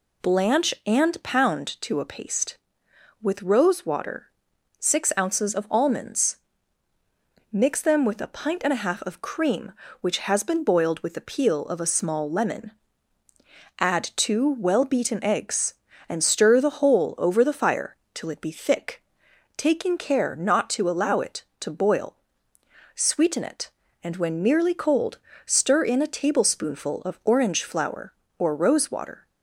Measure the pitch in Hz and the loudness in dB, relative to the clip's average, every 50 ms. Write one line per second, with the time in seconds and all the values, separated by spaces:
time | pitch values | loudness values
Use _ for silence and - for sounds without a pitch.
0 | _ _ _ _ - 180 180 185 190 214 262 320 339 - - _ _ 214 214 254 | _ _ _ _ 0 2 2 2 2 2 2 2 0 -2 -4 _ _ 0 2 2
1 | 311 339 330 - - - - 254 269 214 156 147 143 - - _ - - - 143 | 2 2 0 -4 -8 -2 0 2 2 2 2 -2 -6 -10 -10 _ -6 -4 -4 -4
2 | 139 - - - - - - - - - - _ _ _ _ _ _ _ _ _ | -4 -6 -10 -14 -10 -8 -4 -4 -4 -6 -8 _ _ _ _ _ _ _ _ _
3 | - - _ _ 214 202 196 - 185 175 202 240 311 370 370 - - 165 147 147 | -20 -20 _ _ -4 -4 -4 -2 0 2 4 6 6 6 4 2 -2 -4 -4 -4
4 | - - - - - _ _ _ _ _ _ _ _ _ _ _ - - - 320 | -4 -8 -10 -12 -14 _ _ _ _ _ _ _ _ _ _ _ -2 0 0 0
5 | - - - 196 185 190 - - 214 202 208 202 202 - - 226 277 294 233 147 | 0 0 -2 0 -2 -2 -2 -2 -2 -2 -2 -4 -4 0 0 2 2 2 0 -2
6 | - - - - - - - _ _ _ _ _ _ _ _ _ _ _ _ _ | -4 -6 -4 -2 -2 -2 -4 _ _ _ _ _ _ _ _ _ _ _ _ _
7 | _ _ _ _ _ _ _ _ _ _ - 196 226 285 285 - - 320 302 302 | _ _ _ _ _ _ _ _ _ _ 0 2 2 2 0 0 0 2 2 4
8 | 277 214 202 - - - - - - 294 349 349 - 294 277 233 202 185 180 - | 2 0 -2 -4 -10 -10 -10 -6 -4 -4 -4 -2 -2 -2 -2 -2 -2 -4 -6 -4
9 | - 185 - _ - - - - 320 294 202 - - 185 - - - - - _ | -8 -10 -10 _ -12 -10 -4 -2 0 0 0 -2 -6 -14 -18 -20 -20 -20 -14 _
10 | - 180 180 - - - 196 208 214 - 330 330 311 - 180 170 165 165 160 - | -4 -4 -4 -2 0 0 0 0 0 -2 -2 0 2 4 4 4 4 2 -2 -2
11 | - 165 - - _ - - - 269 226 160 147 - - 180 165 170 165 - - | -6 -8 -8 -8 _ -8 -4 2 2 2 2 2 -2 -6 -6 -4 -2 -2 -2 -2
12 | - 165 156 156 151 147 156 196 226 196 - - - 214 _ _ _ _ _ _ | -2 -2 -2 -2 -2 -2 -2 -2 -2 -2 -4 -6 -10 -16 _ _ _ _ _ _
13 | _ _ _ _ _ _ _ _ _ _ - - - - _ - - 180 185 170 | _ _ _ _ _ _ _ _ _ _ -20 -20 -20 -20 _ -2 0 0 0 0
14 | - - _ - - - 208 220 262 294 277 240 190 180 185 226 277 269 277 247 | -4 -4 _ -4 -2 0 0 2 2 0 0 0 2 2 4 4 2 2 0 -2
15 | 240 - 226 185 - 202 208 151 - - - - - - - _ _ _ - - | 0 -2 -4 -2 0 0 0 0 -2 -4 -4 -4 -4 -4 -6 _ _ _ -20 -20
16 | - _ 170 165 156 - - - 214 214 233 254 262 294 - - 294 285 262 190 | -10 _ -4 -2 0 0 4 4 6 6 6 6 4 0 0 2 4 4 6 4
17 | 151 - - - 165 180 180 226 247 - 190 - - 175 131 - - - - _ | 4 0 -2 0 0 2 4 4 4 4 2 0 0 0 0 0 -6 -10 -14 _
18 | _ _ _ - - 165 151 _ - 160 160 - - - 277 - _ - - _ | _ _ _ -10 -8 -8 -8 _ -8 -8 -8 -6 0 0 0 0 _ -14 -14 _
19 | _ _ _ _ _ _ _ _ _ _ _ - - 302 330 330 - 370 349 339 | _ _ _ _ _ _ _ _ _ _ _ -2 0 0 0 0 0 -4 -4 -4
20 | - - 277 247 165 147 151 156 170 208 175 170 - - - - 196 175 175 170 | -2 0 0 0 0 -2 -4 -4 0 2 2 0 0 -2 -4 -2 0 0 0 0
21 | 196 - 262 185 - - _ - _ _ _ _ - - - - 190 208 196 - | 0 0 0 0 -2 -4 _ -16 _ _ _ _ -10 -10 -4 0 2 2 2 2
22 | - - _ _ _ _ _ _ _ _ _ _ _ _ _ - - _ _ - | -2 -8 _ _ _ _ _ _ _ _ _ _ _ _ _ -20 -20 _ _ -2
23 | - - - - 311 349 320 - 156 - - - - - _ _ _ _ _ _ | -2 -2 2 2 2 2 2 -4 -8 -8 -10 -12 -14 -14 _ _ _ _ _ _
24 | - 175 165 190 170 165 160 165 180 226 294 330 339 359 349 339 - 311 294 233 | -8 -8 -4 -2 -2 -2 -2 0 2 2 4 4 2 0 -2 0 0 2 2 2
25 | 123 - - _ _ _ - - _ - - - - - 269 311 - - 247 262 | 0 -2 -6 _ _ _ -20 -20 _ -2 -2 0 2 4 2 2 2 0 0 0
26 | 302 311 - - - 285 302 269 202 - - _ 160 151 139 - - 143 139 - | 0 -2 -4 -2 -2 2 2 2 2 2 0 _ -6 -6 -6 -6 -6 -6 -6 -4
27 | - 185 185 _ _ 220 233 269 262 208 - - - - - 165 147 - - - | -6 -8 -8 _ _ 2 2 4 2 0 0 -4 -6 -4 -2 -2 -2 -2 -4 -8
28 | - - _ _ _ _ _ _ 180 160 151 143 170 220 302 311 - - - - | -14 -16 _ _ _ _ _ _ -2 -2 0 2 4 4 4 4 2 -2 -4 -8
29 | - - - - _ _ _ _ | -8 -10 -14 -18 _ _ _ _